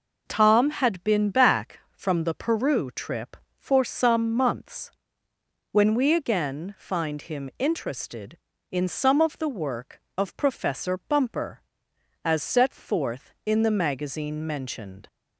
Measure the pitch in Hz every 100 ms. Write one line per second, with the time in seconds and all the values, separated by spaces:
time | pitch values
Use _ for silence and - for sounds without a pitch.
0 | _ _ _ - 214 220 285 294 247 185
1 | 214 208 208 254 233 120 - - _ _
2 | - 175 160 160 - 220 269 269 131 -
3 | - 123 117 - _ _ - 269 254 -
4 | 240 233 226 226 262 127 - - - _
5 | _ _ _ _ _ _ _ 202 214 220
6 | 277 330 269 190 143 139 180 196 - 175
7 | 156 147 - 147 139 _ 285 330 - 139
8 | - 117 104 - _ _ _ 180 180 -
9 | 262 285 320 - 311 226 147 120 - -
10 | _ - 196 - 277 - 160 135 - 185
11 | _ 294 254 151 101 127 _ _ _ _
12 | _ _ 165 160 - 247 262 - - 190
13 | 131 127 _ _ - 214 220 208 160 139
14 | 143 156 151 151 160 147 131 - 101 95
15 | - _ _